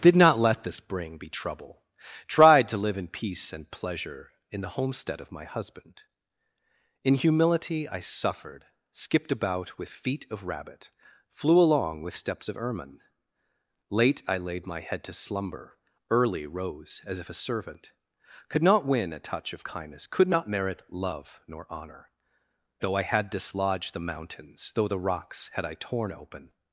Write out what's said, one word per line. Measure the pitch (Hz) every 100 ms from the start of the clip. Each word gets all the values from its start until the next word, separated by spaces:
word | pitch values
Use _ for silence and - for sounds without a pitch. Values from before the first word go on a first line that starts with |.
Did | 175
not | 180 170 117
let | 113 110
this | - -
bring | _ 92 80 80
be | 78
trouble, | - 85 73 - - _ _ - -
Tried | - - 160 147 113
to | 107
live | 104 95
in | 87
peace | - 107 87 -
and | 80 76
pleasure, | - 90 87 80 67 69 _ _
In | 101
the | 92
homestead | - 131 127 - 71
of | 69
my | 78
husband; | 80 - - - 80 - _ _ _ _ _ _ _ _ _ _
In | 135
humility | 135 160 156 165 170 - 160 151
I | 92
suffered, | - - 101 - 76 69 _ _ _
Skipped | - - 156 -
about | 117 98 92 90 -
with | 87
feet | - - 139 -
of | 104
rabbit, | 92 76 76 - - _ - _ _
Flew | - 147 175
along | 170 147 85 78
with | 82 -
steps | - 92 -
of | 101
ermine, | 120 104 71 69 _ _ _ _ _ _ _ _ _
Late | 104 123 139 -
I | 95
laid | 90 87
my | 90 82
head | 87 92
to | -
slumber, | 90 - 98 98 65 62 _ _ _ _
Early | 117 120 87 73
rose | 87 95 76 76 -
as | 101 92
if | 87
a |
servant, | 104 - 117 92 80 - _ _ _ _ - _
Could | 156
not | 170 208 139
win | 131 90
a | 76
touch | - 82 -
of | 82
kindness, | - 87 78 76 -
Could | - 185
not | 165 107
merit | 101 95 90 _
love | 90 95 78 - -
nor | - 80 85
honor, | 82 78 69 - _ _ _ _ _ _ _
Though | 98
I | 98
had | 95 110 101
dislodged | 98 - 98 98 95 -
the | 90
mountains, | 85 78 80 - 73 - - -
Though | 104
the | 98
rocks | 92 87 - - -
had | -
I | 82
torn | 80 - 123 107
open. | 78 76 73 69 _ _